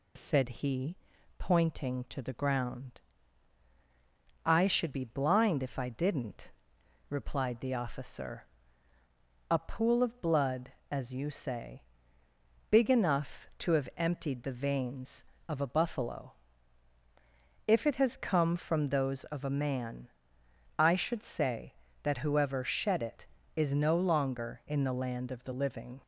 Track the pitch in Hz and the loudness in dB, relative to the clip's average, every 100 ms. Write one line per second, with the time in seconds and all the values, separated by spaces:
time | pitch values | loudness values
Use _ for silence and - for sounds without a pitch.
0 | _ - - 147 127 117 143 131 139 - | _ -6 2 2 0 -4 -4 -2 -4 -8
1 | _ _ - _ - 170 165 - 131 127 | _ _ -20 _ 2 4 4 -2 -4 -4
2 | 123 - 120 123 143 135 123 123 135 - | -6 -8 -8 -4 0 0 -2 -6 -12 -16
3 | _ _ _ _ _ _ _ _ _ _ | _ _ _ _ _ _ _ _ _ _
4 | _ _ _ _ 160 165 190 - 156 135 | _ _ _ _ 2 4 4 0 -2 -4
5 | 120 - 143 202 226 151 127 - 127 113 | -4 -2 2 4 4 0 -2 -4 -6 0
6 | 180 170 113 - - - _ _ _ _ | 0 0 -4 -10 -18 -20 _ _ _ _
7 | _ 143 - 147 131 117 131 127 120 - | _ -6 -2 -2 -2 -4 -4 -4 -4 -6
8 | - - 131 120 - _ _ _ _ _ | -8 -8 -8 -10 -16 _ _ _ _ _
9 | _ _ _ _ _ 165 - - 226 240 | _ _ _ _ _ -2 0 0 2 4
10 | 247 - 170 156 135 127 123 - _ 143 | 2 0 2 2 2 -2 -10 -20 _ -4
11 | 120 127 143 - - 120 117 120 - _ | -4 -4 -4 -4 -4 -6 -8 -16 -20 _
12 | _ _ _ _ _ _ _ 220 233 254 | _ _ _ _ _ _ _ 6 6 4
13 | 180 139 143 - - - 185 156 139 - | 4 2 0 -10 -18 -6 2 2 0 -2
14 | 170 175 156 127 131 123 143 139 127 135 | -2 0 -2 -4 -6 -2 0 0 -2 -6
15 | 127 - - - - 135 135 151 165 - | -10 -12 -14 -20 -8 -4 0 0 0 -2
16 | 120 - 127 - _ _ _ _ _ _ | -4 -6 -14 -20 _ _ _ _ _ _
17 | _ _ _ _ _ _ - 220 302 - | _ _ _ _ _ _ 4 4 4 2
18 | 262 - - 180 170 175 - 156 143 139 | 0 0 0 2 4 0 0 0 2 2
19 | 135 135 - 143 139 139 147 135 117 120 | 0 -2 -6 -6 -2 -2 0 -2 -4 -8
20 | 123 _ _ _ _ _ - - 160 180 | -16 _ _ _ _ _ -10 2 4 4
21 | - 220 - - 139 117 120 - - - | 0 -4 -4 0 0 0 -8 -18 -20 -6
22 | 147 139 151 147 143 135 127 - - 175 | -4 0 2 2 2 0 -2 -2 0 0
23 | 117 - - - _ - 147 143 151 170 | -2 -8 -20 -20 _ -2 0 2 4 2
24 | 185 156 135 123 117 117 - 147 135 127 | 2 2 0 -4 -6 -8 -4 0 0 0
25 | 127 123 123 123 - 127 139 - 123 131 | -2 -4 -4 -6 -6 -2 -2 -4 -12 -14